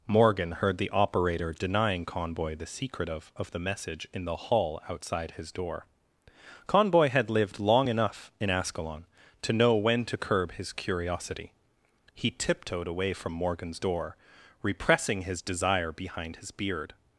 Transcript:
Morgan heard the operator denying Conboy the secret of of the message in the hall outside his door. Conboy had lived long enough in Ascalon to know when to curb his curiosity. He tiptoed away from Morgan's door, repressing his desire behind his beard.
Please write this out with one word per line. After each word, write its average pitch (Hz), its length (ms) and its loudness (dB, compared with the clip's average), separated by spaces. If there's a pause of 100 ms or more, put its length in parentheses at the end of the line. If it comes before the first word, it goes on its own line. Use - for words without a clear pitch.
Morgan 101 460 6
heard 95 240 0
the 98 120 -2
operator 87 640 2
denying 95 520 0
Conboy 82 500 -4
the 80 100 -10
secret - 440 -6
of 78 280 -10
of - 140 -6
the 87 80 -6
message 87 540 -6
in 92 120 -8
the 85 120 -4
hall 87 520 0
outside 82 440 -6
his 80 200 -12
door. 85 360 -8 (800)
Conboy 175 420 6
had 117 220 2
lived 110 280 2
long 117 300 6
enough 113 520 0
in 101 100 0
Ascalon 85 560 -4 (360)
to - 120 -2
know 117 220 6
when 113 300 2
to - 120 -4
curb 92 360 0
his - 200 -10
curiosity. 87 800 -4 (600)
He - 180 -2
tiptoed - 560 -4
away 90 260 0
from 87 200 -6
Morgan's 85 460 -4
door, 85 380 -2 (460)
repressing 104 600 0
his 90 180 -6
desire 90 500 0
behind 85 460 -10
his - 140 -16
beard. 90 440 -6 (240)